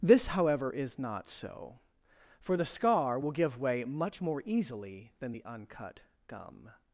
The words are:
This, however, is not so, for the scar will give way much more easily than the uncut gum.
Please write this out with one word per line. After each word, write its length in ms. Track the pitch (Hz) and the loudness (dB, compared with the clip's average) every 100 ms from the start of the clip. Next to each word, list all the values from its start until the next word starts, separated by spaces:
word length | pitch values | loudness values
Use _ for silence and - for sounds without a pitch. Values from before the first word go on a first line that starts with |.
This, 260 | 170 247 - | 10 8 8
however, 440 | 190 165 143 131 | 2 2 2 0
is 260 | 139 131 - | -2 -4 -4
not 320 | 123 101 - | -6 -6 -8
so, 500 | - 95 92 - 127 _ _ _ _ - - | -10 -10 -12 -14 -16 _ _ _ _ -20 -14
for 180 | - 180 | -2 0
the 80 | |
scar 560 | 165 - 226 214 135 123 | 0 2 4 4 2 0
will 140 | 147 | -2
give 280 | 147 160 120 | 2 0 2
way 240 | 131 123 | 0 0
much 380 | 120 147 180 - | -2 -4 -4 -2
more 220 | 175 147 214 | -4 -2 0
easily 680 | 233 156 110 101 95 110 _ | -2 0 -6 -10 -12 -16 _
than 140 | 127 | -8
the 120 | 117 | -8
uncut 560 | - 117 101 - 101 - _ _ - | -10 -14 -14 -12 -14 -14 _ _ -16
gum. 440 | 104 87 - 107 - _ | -14 -14 -18 -20 -20 _